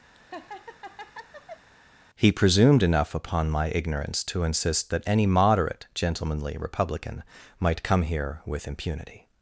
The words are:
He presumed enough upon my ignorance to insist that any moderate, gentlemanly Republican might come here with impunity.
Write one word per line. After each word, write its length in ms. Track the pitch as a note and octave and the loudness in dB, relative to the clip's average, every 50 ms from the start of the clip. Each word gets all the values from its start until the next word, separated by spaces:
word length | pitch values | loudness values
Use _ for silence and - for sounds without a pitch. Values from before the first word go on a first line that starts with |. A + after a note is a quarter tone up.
| _ _ _ _ - _ F#4 E4 - - G#4 F#4+ - A#4 - _ - G4 - - G#4+ - _ A4+ A#4 _ - C#5+ _ - E5 - _ _ _ _ _ _ _ _ _ _ _ | _ _ _ _ -20 _ -18 -18 -16 -16 -18 -18 -16 -20 -20 _ -20 -20 -16 -18 -18 -16 _ -18 -18 _ -20 -20 _ -18 -18 -18 _ _ _ _ _ _ _ _ _ _ _
He 160 | - - G#2+ | 2 2 2
presumed 520 | F#2+ - G#2+ F#2+ F2 G2 A2+ C#3 D3 B2+ | 4 4 2 4 6 6 8 8 8 6
enough 320 | G2 E2+ E2+ D2+ D2+ - - | 6 4 4 2 0 0 -4
upon 360 | D#2 - - F2 E2 D#2+ D#2 | -10 -6 -2 -2 -2 0 0
my 180 | D#2 D2+ D#2 D#2+ | 0 0 -2 -2
ignorance 540 | - E2+ D#2+ E2 D#2 C#2+ - - - - - | -2 -4 -2 -2 -4 -4 -4 -6 -6 -8 -8
to 200 | - - F#2 E2+ | -6 -4 -2 -2
insist 460 | D#2+ D#2 - - E2+ D#2 - - _ | 0 -2 -2 -2 -2 -2 -2 -4 _
that 120 | - E2+ - | -4 -4 -2
any 200 | G2+ G#2 A2 G#2+ | 0 2 2 4
moderate, 600 | G2 F#2 F#2 F#2+ G#2+ A2 G2 D#2+ - - _ - _ _ | 4 4 6 6 6 4 4 2 -2 -4 _ -16 _ _
gentlemanly 640 | - F2+ E2+ E2 - E2 D#2+ D#2 D2+ D2 D2 D2+ D#2+ | -4 -2 -2 -2 -2 -2 -4 -4 -4 -4 -6 -6 -6
Republican 640 | D#2+ - - - G2 E2 E2 E2 - - C2+ - - _ - - - - _ _ | -8 -8 -2 -4 -2 -2 -2 -6 -6 -10 -12 -12 -14 _ -20 -20 -20 -20 _ _
might 240 | F2+ E2+ E2 - | 0 0 0 0
come 200 | - - G2 F#2 | 0 2 2 2
here 380 | E2 D2 E2 D2+ C#2+ C#2 C#2+ D#2 - | 2 0 -2 -2 -4 -4 -8 -10 -8
with 240 | - D2+ D2 - D2 | -8 -8 -6 -6 -8
impunity. 580 | C#2+ - - F2+ D#2 C#2+ - - - - _ _ _ _ | -10 -6 -6 -6 -6 -6 -10 -14 -18 -20 _ _ _ _